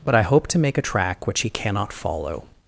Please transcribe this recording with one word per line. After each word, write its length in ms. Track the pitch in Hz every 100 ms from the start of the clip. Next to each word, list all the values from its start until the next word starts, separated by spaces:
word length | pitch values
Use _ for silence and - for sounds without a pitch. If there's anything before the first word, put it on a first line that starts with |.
But 120 | -
I 60 | 117
hope 240 | 101 143 -
to 120 | 175
make 180 | 147 -
a 40 |
track 480 | - 101 90 92 -
which 140 | -
he 80 | 113
cannot 420 | - 110 101 104
follow. 540 | - - 80 73 80 - _